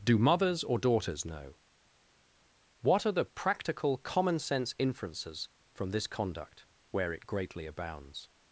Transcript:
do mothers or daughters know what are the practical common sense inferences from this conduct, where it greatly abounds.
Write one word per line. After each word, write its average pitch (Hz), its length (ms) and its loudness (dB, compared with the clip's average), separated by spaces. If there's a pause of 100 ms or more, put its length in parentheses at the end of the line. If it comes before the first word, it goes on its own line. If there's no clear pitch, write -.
do 117 140 6
mothers 170 460 4
or 120 160 0
daughters 107 460 2
know 73 280 -10 (1300)
what 170 220 4
are 214 80 2
the 180 140 0
practical 151 720 -2
common 180 400 0
sense 131 400 -2
inferences 95 720 -4 (260)
from 95 160 -4
this 104 160 -2
conduct, 85 600 -6 (260)
where 90 200 0
it - 140 -8
greatly 92 400 -4
abounds. 76 600 -10 (240)